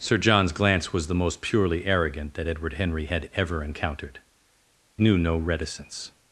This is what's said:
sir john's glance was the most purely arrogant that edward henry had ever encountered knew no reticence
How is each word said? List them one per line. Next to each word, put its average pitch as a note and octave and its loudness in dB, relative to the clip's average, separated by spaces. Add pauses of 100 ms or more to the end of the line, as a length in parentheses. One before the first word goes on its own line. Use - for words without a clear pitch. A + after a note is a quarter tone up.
sir A#2 2
john's G2 4
glance G2 2
was E2 -2
the E2+ -2
most F2 0
purely F2+ 0
arrogant D#2 0
that D#2+ -4
edward D#2+ -4
henry E2 -2
had D#2+ -4
ever E2+ -2
encountered D2+ -6 (840)
knew G#2+ 6
no E2 2
reticence - -6 (180)